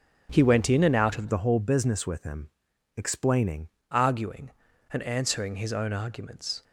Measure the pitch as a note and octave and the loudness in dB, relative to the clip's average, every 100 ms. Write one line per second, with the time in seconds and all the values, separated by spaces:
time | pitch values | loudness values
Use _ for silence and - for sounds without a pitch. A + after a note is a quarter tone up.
0 | _ _ - - B2+ A#2+ G#2 C3 F3 A#2 | _ _ 0 4 6 6 4 4 4 4
1 | A2 G#2 G#2+ G2+ A#2 A#2 G#2 C#3 A#2+ G#2 | 2 0 -4 -2 2 2 2 0 2 -2
2 | - D#2+ - D2+ D2+ _ _ _ _ - | -4 -6 -6 -10 -12 _ _ _ _ -10
3 | - - C3 B2+ G2+ D2+ D#2+ _ _ A#2+ | -8 -2 0 2 0 -2 -10 _ _ 2
4 | C3 A#2+ G#2 - C3+ _ _ _ _ C3 | 2 0 -6 -10 -18 _ _ _ _ -8
5 | B2 B2 - - G2+ F#2+ A2 G#2 A2 G2+ | -4 -4 -2 -4 -4 -6 -4 -4 -4 -4
6 | A2+ A2 G2 - - - _ | -6 -10 -14 -12 -10 -10 _